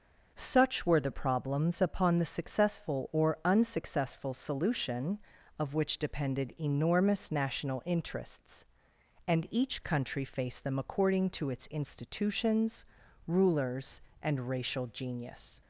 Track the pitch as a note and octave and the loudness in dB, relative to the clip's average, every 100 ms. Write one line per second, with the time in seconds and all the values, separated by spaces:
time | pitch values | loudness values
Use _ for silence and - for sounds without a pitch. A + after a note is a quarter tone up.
0 | _ _ _ - - - E3+ - - D#3+ | _ _ _ -2 4 4 4 2 4 4
1 | C#3 - C#3 B2+ C3+ C#3 E3 - F3+ - | 2 -2 0 0 0 0 0 2 0 4
2 | F3+ E3+ E3 - - - G#3 - - C3+ | 4 4 2 -2 -2 2 2 2 -4 -4
3 | - D#3 D#3 D#3 F3+ G3+ A3+ - - D#3 | 0 2 2 2 4 4 4 0 -2 -2
4 | C3 - C3+ B2+ - C#3 F3+ B3 - B2 | -2 -4 -6 -6 -4 0 0 0 -2 -2
5 | C#3+ G#3 - - - - C#3+ D3+ D3 - | -2 -4 -8 -20 -20 -6 -2 0 -2 -2
6 | D3 C#3+ C#3 C3+ C3 - D3 C#3+ D#3+ F3 | -2 -2 -2 0 -4 -2 0 2 4 4
7 | G3+ G3+ - D3+ C#3 - C#3 C3 - F3 | 4 2 0 -2 -2 -2 -4 -4 0 -2
8 | - - - - - - - _ _ _ | -2 -8 -8 -12 -12 -14 -14 _ _ _
9 | _ _ - E3 - A#3 C4+ - - D3+ | _ _ 0 0 0 -2 0 -4 -2 0
10 | B2+ C#3+ C3+ - B2+ - C#3 C3+ - - | 0 -4 -4 -4 -4 -4 -2 -4 -2 2
11 | F#3+ F#3+ F#3 - C#3+ B2 - D3+ C#3+ - | 2 4 0 0 -4 -4 -6 -4 -4 -6
12 | - - G#3 - A3+ A3 A3+ - - - | -8 -2 -2 0 2 2 2 -2 -12 -20
13 | - - - F3 F#3+ D#3 C3 B2+ C3 - | -20 -16 0 4 6 4 0 -2 -4 -6
14 | - - D3+ C#3 B2 C3 B2 C3+ B2 - | -8 -6 -2 -2 -2 -2 -2 -4 -6 -6
15 | B2+ B2 A#2+ - - - | -6 -6 -8 -10 -10 -10